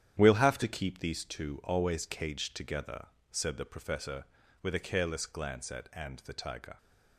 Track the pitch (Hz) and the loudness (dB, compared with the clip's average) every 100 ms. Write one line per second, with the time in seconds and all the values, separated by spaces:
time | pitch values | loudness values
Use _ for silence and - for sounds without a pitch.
0 | _ - 104 107 139 - 113 - 95 - | _ 10 10 10 6 4 -4 -2 -6 -4
1 | 85 78 - - 76 71 - 90 90 82 | -4 -4 -8 -8 -6 -6 0 2 2 0
2 | - - 80 73 - - 69 76 - 58 | -4 -6 -6 -4 -8 -8 -6 -6 -6 -12
3 | - _ _ - 85 67 69 - - 73 | -14 _ _ -4 -4 -4 -8 -8 -6 -6
4 | - 69 - _ - _ 95 85 - 95 | -4 -10 -12 _ -20 _ -2 -2 0 0
5 | 87 80 - 85 73 64 - 64 - - | 0 -2 -6 -6 -6 -6 -10 -10 -12 -12
6 | 73 65 - 65 - 60 - - _ _ | -10 -10 -12 -10 -8 -10 -14 -18 _ _
7 | _ | _